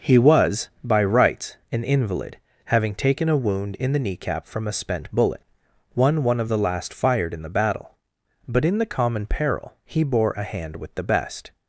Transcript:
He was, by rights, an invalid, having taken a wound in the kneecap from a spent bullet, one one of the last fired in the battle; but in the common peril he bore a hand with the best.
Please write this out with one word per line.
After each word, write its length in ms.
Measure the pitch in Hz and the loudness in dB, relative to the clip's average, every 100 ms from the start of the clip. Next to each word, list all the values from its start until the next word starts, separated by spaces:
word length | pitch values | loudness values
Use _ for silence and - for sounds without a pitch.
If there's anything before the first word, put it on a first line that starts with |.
He 140 | - 127 | 6 6
was, 520 | 131 156 82 101 - _ | 8 6 2 -2 -10 _
by 200 | 120 107 | 0 2
rights, 540 | 98 120 101 65 - - _ | 4 4 4 2 -14 -14 _
an 120 | 117 | -6
invalid, 540 | - 139 110 87 52 - _ _ | 0 0 0 -2 -6 -14 _ _
having 300 | - 117 107 | 0 0 0
taken 340 | 101 135 135 160 | 0 -2 0 0
a 80 | 151 | 2
wound 380 | 117 98 101 | 2 0 -4
in 160 | 98 131 | -4 -2
the 80 | 143 | 0
kneecap 480 | 117 90 - 80 - | -2 -4 -4 -4 -4
from 200 | 110 110 | -6 -4
a 60 | |
spent 340 | - - 87 73 | -6 -4 -6 -2
bullet, 300 | - 107 - _ _ _ _ _ | 0 0 0 _ _ _ _ _
one 300 | 120 135 156 | 0 2 2
one 160 | 123 120 | 0 0
of 100 | 113 | 0
the 80 | 110 | 0
last 380 | 95 90 - | 0 -2 -8
fired 400 | - 131 123 85 | -2 0 0 -2
in 80 | 85 | -6
the 80 | 78 | -4
battle; 480 | 104 107 - - _ _ _ _ _ - | 0 0 -2 -8 _ _ _ _ _ -2
but 160 | 123 | 0
in 140 | 156 208 | 2 0
the 80 | 226 | -2
common 400 | - 120 113 104 | 0 0 -2 -2
peril 500 | - 151 85 - _ | 0 0 -2 -6 _
he 180 | _ 156 | _ -2
bore 300 | 151 123 110 - | 0 2 0 -2
a 60 | |
hand 320 | 101 98 80 78 | -6 -6 -6 -8
with 180 | 80 | -8
the 100 | - | -6
best. 460 | 87 98 - - - _ | 0 -2 -2 -14 -18 _